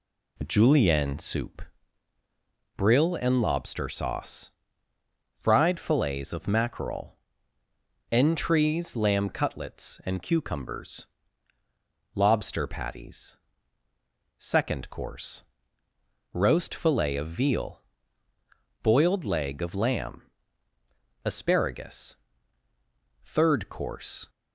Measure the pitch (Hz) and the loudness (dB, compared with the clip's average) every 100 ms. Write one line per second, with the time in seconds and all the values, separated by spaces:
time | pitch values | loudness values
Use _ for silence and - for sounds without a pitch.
0 | _ _ _ _ - 101 120 151 98 76 | _ _ _ _ -2 4 6 6 6 4
1 | 69 69 - - 62 - - _ _ _ | 2 -2 -2 -2 -4 -10 -12 _ _ _
2 | _ _ _ _ _ _ _ - 101 127 | _ _ _ _ _ _ _ 0 4 4
3 | 170 180 123 127 92 69 - - 67 - | 2 0 0 2 2 0 -2 -4 -4 -2
4 | 67 53 - - - _ _ _ _ _ | -4 -4 -4 -6 -8 _ _ _ _ _
5 | _ _ _ _ - 113 165 180 - 147 | _ _ _ _ 2 4 4 0 -2 0
6 | 76 69 69 85 - 107 117 - 64 50 | 0 -2 -4 -4 0 0 0 -4 -6 -6
7 | - _ _ _ _ _ _ _ _ _ | -10 _ _ _ _ _ _ _ _ _
8 | _ 117 147 165 - 160 151 160 175 117 | _ 2 4 2 2 2 2 0 -2 0
9 | 107 101 101 - 147 - 69 - - - | 2 2 0 0 -4 -2 -10 -6 -6 -4
10 | - 95 - 165 - 78 60 57 - - | -4 -4 0 -2 0 -6 -4 -8 -6 -8
11 | - _ _ _ _ _ _ _ _ _ | -8 _ _ _ _ _ _ _ _ _
12 | _ - 101 110 - 82 71 - 60 58 | _ 2 4 4 0 -4 -6 -6 -8 -10
13 | 57 - - - _ _ _ _ _ _ | -12 -8 -8 -10 _ _ _ _ _ _
14 | _ _ _ _ - 160 - 73 62 - | _ _ _ _ 0 0 0 -6 -6 -8
15 | 60 - - - _ _ _ _ _ _ | -8 -6 -8 -8 _ _ _ _ _ _
16 | _ _ _ 87 101 165 - - 165 127 | _ _ _ 2 4 4 0 0 0 2
17 | 76 71 78 85 143 85 55 - _ _ | 2 0 -4 -2 0 0 -2 -10 _ _
18 | _ _ _ _ _ _ _ _ 117 120 | _ _ _ _ _ _ _ _ 2 4
19 | 170 190 127 82 71 71 87 95 117 110 | 2 0 -2 -2 -2 -4 -6 -2 -2 -2
20 | 58 - _ _ _ _ _ _ _ _ | -6 -10 _ _ _ _ _ _ _ _
21 | _ _ 104 - - 180 80 64 - - | _ _ -2 -2 2 2 0 -4 -10 -8
22 | - - _ _ _ _ _ _ _ _ | -8 -10 _ _ _ _ _ _ _ _
23 | _ _ - - 160 139 - - 65 57 | _ _ -6 0 2 2 -2 -8 -8 -6
24 | - - - _ _ | -6 -8 -8 _ _